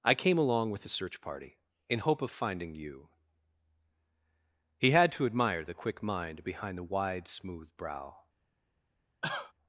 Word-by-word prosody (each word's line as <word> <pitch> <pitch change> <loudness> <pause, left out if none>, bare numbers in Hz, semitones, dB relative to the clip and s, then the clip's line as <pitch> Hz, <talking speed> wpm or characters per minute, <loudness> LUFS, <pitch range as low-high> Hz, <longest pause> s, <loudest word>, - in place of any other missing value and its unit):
I 125 +2 +8
came 180 +4 +4
along 115 -6 +3
with 100 - -6
the - - -11
search - - -3
party - - -11 0.3
in 120 - +1
hope 155 +4 +2
of 130 -3 -3
finding 85 -3 -4
you." 75 -1 -12 1.7
He 130 - +7
had 175 +2 +8
to 140 - 0
admire 115 -9 +1
the - - -9
quick - - -6
mind 90 -7 -4
behind 95 0 -6
the 90 -1 -10
wide 95 -2 -2
smooth 85 -5 -8
brow. 70 -2 -10
95 Hz, 150 wpm, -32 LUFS, 85-125 Hz, 1.7 s, I